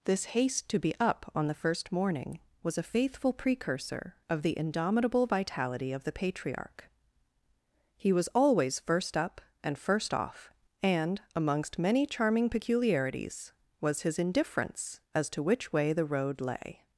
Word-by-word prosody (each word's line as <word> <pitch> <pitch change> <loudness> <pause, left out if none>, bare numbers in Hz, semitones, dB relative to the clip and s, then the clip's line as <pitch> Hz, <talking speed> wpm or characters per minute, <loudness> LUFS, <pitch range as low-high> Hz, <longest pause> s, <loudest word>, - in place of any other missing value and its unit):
This 190 0 +2
haste 260 +2 +1
to 205 - +2
be 165 -4 0
up 230 -1 +1
on 155 - +2
the 150 - 0
first 165 +3 -2
morning 175 -4 -1 0.2
was 165 -1 -1
a 170 +6 -2
faithful 260 +1 +2
precursor 180 - -3
of 165 -2 -1
the 165 -3 +1
indomitable 205 +11 +2
vitality 130 - -1
of 135 0 -6
the 155 - -3
Patriarch. 185 -1 -6 1.1
He 200 -4 +3
was 175 -1 +3
always 245 - +5
first 175 0 0
up 155 +4 -1 0.2
and 150 -3 -3
first 200 +7 +1
off, - - -5 0.3
and, 185 +1 +2
amongst 150 0 0
many 235 +11 +4
charming 230 -2 +3
peculiarities, 225 - 0 0.3
was 150 -1 0
his 165 +1 0
indifference 185 - -1
as 155 -2 +1
to 150 - -3
which 225 - +1
way 150 0 +3
the 165 0 +1
road 140 -2 -2
lay. 130 -1 -6
175 Hz, 150 wpm, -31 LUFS, 150-225 Hz, 1.1 s, always